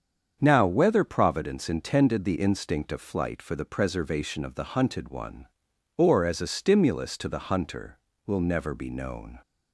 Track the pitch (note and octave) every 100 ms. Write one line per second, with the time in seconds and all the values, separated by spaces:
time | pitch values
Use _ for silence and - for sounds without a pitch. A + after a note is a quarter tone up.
0 | _ _ _ _ C#3+ C#3 F#2+ F#2+ G3 A3
1 | - - F#2 D2+ D2 C2+ - E2 - C#3+
2 | C3+ A2+ F#2+ E2+ G2 G2 - D2+ C#2+ D2
3 | - F2+ B1 A1+ - D2 D2 - G2 F2+
4 | D#2+ D2+ C#2+ D#2+ C2+ C2+ C#2+ B2+ B2+ -
5 | B1+ C2 A1+ A#1 - _ _ _ _ -
6 | E3+ A#2 E2+ E2 F2 - - G#3 D3+ C#2
7 | B1+ - F#2 D#2+ - F#2+ E2+ A#1+ G1+ _
8 | _ _ - G2 F2 E2+ D#2 C2+ B1+ B1+
9 | C2 A#1+ A1 C2 _ _ _